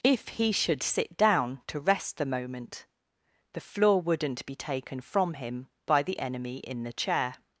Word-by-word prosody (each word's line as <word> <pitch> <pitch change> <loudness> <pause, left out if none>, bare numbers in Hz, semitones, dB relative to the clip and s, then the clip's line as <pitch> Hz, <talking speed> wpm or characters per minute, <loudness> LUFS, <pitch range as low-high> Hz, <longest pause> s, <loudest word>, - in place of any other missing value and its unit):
If 260 -2 +4
he 225 -1 +1
should 205 - +2
sit 460 -2 0
down 135 - +4
to 150 - -4
rest 195 +7 +1
the 150 - 0
moment, 125 -2 -6 0.7
the - - -7
floor 205 -2 +4
wouldn't 155 -6 -1
be 135 - -9
taken 135 -2 -5
from 175 +5 0
him 125 -1 -7 0.2
by 145 -2 +5
the 185 +6 -4
enemy 125 0 -5
in 120 -3 -7
the 120 0 -7
Chair. 125 +1 0
140 Hz, 175 wpm, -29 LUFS, 125-190 Hz, 0.7 s, by